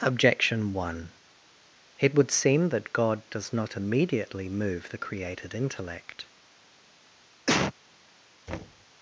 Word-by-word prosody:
Objection 115 -5 +4
one: 85 -3 -6 0.9
It 140 +1 +4
would 140 -2 +5
seem 150 +6 +5
that - - -3
God 110 -2 +1
does 105 -1 -7
not 110 -2 -3
immediately 100 - -1
move 95 -4 -4
the - - -9
created 90 -2 -8
intellect. 105 -8 -7
105 Hz, 95 wpm, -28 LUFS, 95-130 Hz, 0.9 s, would